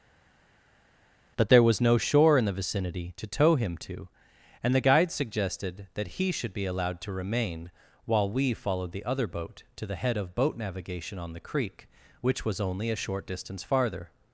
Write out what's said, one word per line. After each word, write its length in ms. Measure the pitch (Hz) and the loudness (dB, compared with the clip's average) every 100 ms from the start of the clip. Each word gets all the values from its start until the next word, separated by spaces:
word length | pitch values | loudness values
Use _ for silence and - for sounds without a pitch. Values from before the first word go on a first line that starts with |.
| _ _ _ _ _ _ _ _ _ _ _ _ _ - | _ _ _ _ _ _ _ _ _ _ _ _ _ 0
But 140 | 113 | 8
there 140 | 123 | 8
was 180 | 117 110 | 8 6
no 160 | 120 117 | 4 4
shore 400 | - 143 156 143 | 4 6 6 6
in 80 | 107 | 2
the 80 | |
vicinity 580 | 92 - 101 92 87 87 - | -2 -4 -2 -2 -4 -8 -10
to 100 | 104 | -10
tow 280 | - 156 151 | 2 4 4
him 220 | 101 87 | 0 -4
to; 280 | - 90 87 _ _ _ _ - | -8 -10 -12 _ _ _ _ -4
and 100 | 123 | 0
the 60 | 131 | 4
guide 320 | 131 143 175 | 6 4 4
suggested 760 | - 123 107 104 - 98 92 98 - | -2 -4 -2 -2 -2 -8 -8 -12 -8
that 260 | 98 - | -8 -2
he 80 | 190 | -2
should 240 | - 110 | -2 -6
be 120 | 101 95 | -4 -4
allowed 360 | 92 90 90 | -2 -4 -4
to 100 | - | -8
remain, 600 | 95 92 117 107 82 85 _ _ _ - | -6 -4 -2 -4 -6 -12 _ _ _ 0
while 240 | 110 101 | 0 2
we 240 | 117 139 | 0 0
followed 380 | 107 101 92 90 | -2 -2 -2 -4
the 120 | 98 | -6
other 220 | 117 131 104 | -4 -2 -2
boat 380 | 87 82 - _ - | -4 -8 -12 _ -12
to 100 | 95 | -8
the 100 | 92 | -4
head 220 | 123 107 | -2 -2
of 160 | 92 | -4
boat 240 | 90 143 - | -2 -2 -2
navigation 600 | 104 92 90 90 - 95 | -6 -6 -8 -8 -8 -8
on 140 | 85 | -8
the 80 | 78 | -10
creek, 480 | - 147 107 - - _ _ _ | -6 -4 -4 -8 -20 _ _ _
which 260 | 127 - 110 | -2 -2 -4
was 140 | 98 | -2
only 300 | 98 92 117 | -2 -2 -4
a 60 | 110 | -4
short 320 | - 98 92 | -4 -6 -6
distance 340 | 92 - 95 | -10 -8 -12
farther. 480 | - 135 123 87 87 _ _ | -2 0 0 -4 -12 _ _